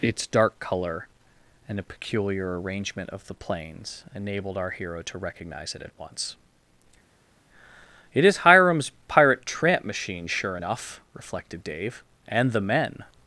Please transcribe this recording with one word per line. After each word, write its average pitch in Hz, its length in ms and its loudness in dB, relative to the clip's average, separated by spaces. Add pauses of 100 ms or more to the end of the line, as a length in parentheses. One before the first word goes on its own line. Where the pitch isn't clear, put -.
Its 117 240 0
dark 110 340 2
color 90 480 -4 (600)
and 104 80 -4
a 95 60 -6
peculiar 95 760 -4
arrangement 95 520 -6
of 98 160 -12
the 101 80 -14
planes - 640 -10 (140)
enabled 101 420 -6
our 92 140 -4
hero 85 320 -10
to - 160 -12
recognize 85 560 -10
it - 80 -14
at - 160 -16
once. - 380 -10 (1800)
"It 143 100 4
is 196 140 6
Hiram's 175 520 8 (160)
pirate 143 400 6
tramp - 380 2
machine, 90 420 -6
sure 92 300 -4
enough," 90 480 -6 (100)
reflected - 500 -10
Dave, 85 400 -6 (240)
"and 120 280 2
the 110 80 2
men." 117 420 -2 (240)